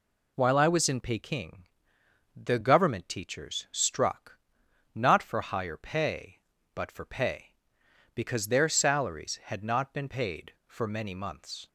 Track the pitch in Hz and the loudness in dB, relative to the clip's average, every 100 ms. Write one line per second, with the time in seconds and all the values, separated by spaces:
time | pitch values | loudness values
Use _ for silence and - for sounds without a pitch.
0 | _ _ _ - 123 139 156 175 156 127 | _ _ _ 2 4 6 6 4 2 -2
1 | - 110 - 143 82 95 - _ _ _ | -2 -4 -4 -8 -8 -16 -20 _ _ _
2 | _ _ _ - 113 123 113 156 185 98 | _ _ _ -12 -2 0 6 6 6 0
3 | - 101 - - - - - - - - | -6 -10 -8 -12 -8 -10 -8 -2 0 2
4 | 113 - - - _ _ _ _ _ 110 | 0 0 -16 -20 _ _ _ _ _ 0
5 | 127 196 - 113 - 95 90 78 - 156 | 4 4 4 -6 -2 -4 -4 -10 -6 -2
6 | 147 82 92 _ _ _ _ - 90 - | -2 -4 -12 _ _ _ _ -10 -8 -10
7 | 80 - 120 76 - _ _ _ _ _ | -12 -2 -2 -2 -14 _ _ _ _ _
8 | _ - 113 120 101 123 160 - 147 143 | _ -8 -4 -4 2 2 4 2 2 2
9 | 117 78 - - - 107 107 120 139 147 | -2 -6 -10 -10 -8 -8 -2 -2 -2 -8
10 | 139 127 113 78 - _ _ - 110 110 | -8 -4 -4 -4 -14 _ _ -6 -4 -4
11 | 107 90 98 - - - - | -6 -6 -8 -10 -14 -16 -14